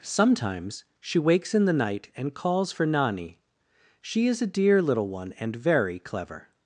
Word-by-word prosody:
Sometimes 115 - 0 0.2
she 175 - 0
wakes 170 +5 +2
in 210 -2 +5
the 180 - +3
night 105 -9 -2
and 140 +3 -5
calls 180 +3 -1
for 165 - -1
Nani. 105 - -1 0.6
She 230 +2 0
is 245 0 0
a 240 - +1
dear 195 0 +4
little 125 - 0
one 95 -1 -10
and 110 0 -5
very 120 - +1
clever. - - -10
150 Hz, 170 wpm, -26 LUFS, -, 0.6 s, in